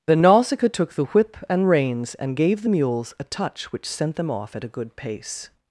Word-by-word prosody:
"Then 160 +1 +5
Nausicaa 235 +7 +6
took 170 -5 -3
the 145 -2 -2
whip 215 +6 +2
and 185 +1 +2
reins 125 -7 +1
and 135 -1 -6
gave 195 +8 +2
the 235 - -1
mules 125 - 0
a - - -6
touch - - -7
which - - -7
sent 155 0 -3
them 170 -3 -3
off 105 -4 -7
at - - -9
a - - -8
good 115 0 -10
pace. 110 -6 -9
155 Hz, 220 wpm, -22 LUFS, 120-190 Hz, -, Nausicaa